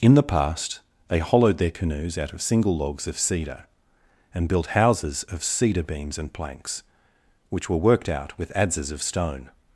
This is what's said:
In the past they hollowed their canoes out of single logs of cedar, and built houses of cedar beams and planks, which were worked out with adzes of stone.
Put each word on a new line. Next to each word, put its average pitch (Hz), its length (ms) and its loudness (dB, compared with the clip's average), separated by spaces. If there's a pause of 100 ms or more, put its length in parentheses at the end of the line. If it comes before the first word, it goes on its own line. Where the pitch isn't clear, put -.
In 120 140 10
the 143 80 8
past 78 560 -2 (300)
they 87 100 0
hollowed 107 400 4
their 87 120 0
canoes 80 460 -4
out 73 160 -6
of - 80 -12
single 107 340 2
logs 73 300 -6
of 82 140 -8
cedar, 76 480 -4 (680)
and 87 160 -2
built 90 280 0
houses 104 480 2
of - 180 -10
cedar 98 400 0
beams 73 340 -8
and 78 160 -8
planks, - 480 -10 (680)
which - 200 -6
were 87 80 2
worked 107 320 4
out 71 280 -6
with 85 180 -10
adzes 82 360 -2
of 76 120 -8
stone. 71 480 -4 (240)